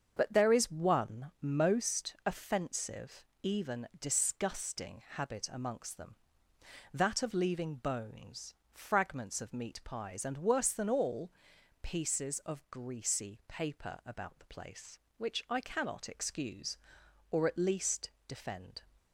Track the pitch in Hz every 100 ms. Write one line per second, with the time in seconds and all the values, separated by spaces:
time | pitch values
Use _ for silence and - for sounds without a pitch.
0 | _ - - 214 214 233 226 156 175 156
1 | 110 110 139 _ 143 143 165 226 - -
2 | - - - - - 202 170 - - -
3 | - - - _ 190 208 156 120 117 -
4 | - - - - 190 - - - - 95
5 | - - 143 107 - 123 127 113 - -
6 | 82 - _ _ _ _ - - - 139
7 | 190 - 240 185 180 170 160 139 143 127
8 | 110 - - - - - _ - - 202
9 | 190 135 104 - 107 123 117 - - 120
10 | 101 95 135 139 185 262 - - 208 269
11 | 156 117 175 _ - - _ _ - 175
12 | 151 - 139 143 - 147 _ 131 123 123
13 | - - 101 104 - - 160 - - -
14 | - - 98 _ - - - - - -
15 | _ _ 226 - - 254 - - 240 90
16 | - - - - 127 95 - - - -
17 | - - _ 165 160 - 185 190 - -
18 | - _ - 131 - 95 92 - - -
19 | _